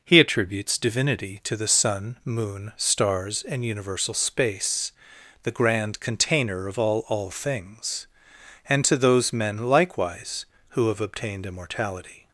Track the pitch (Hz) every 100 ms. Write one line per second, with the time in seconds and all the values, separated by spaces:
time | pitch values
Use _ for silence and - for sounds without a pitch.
0 | - 170 147 - 92 98 - - 120 117
1 | 139 113 98 101 - 107 107 - 113 98
2 | 104 123 135 117 107 98 104 - - -
3 | 104 95 95 107 262 139 120 104 98 92
4 | - 107 - - 120 98 - - - _
5 | - - - _ - - 117 113 107 107
6 | - 110 - 160 117 92 95 98 110 110
7 | - 107 95 - 143 127 90 110 - -
8 | - _ _ - - - - 139 139 143
9 | 127 123 117 120 107 104 120 143 180 -
10 | 87 87 - - - _ _ - 113 101
11 | 104 - 113 98 95 90 87 - 104 92
12 | - - _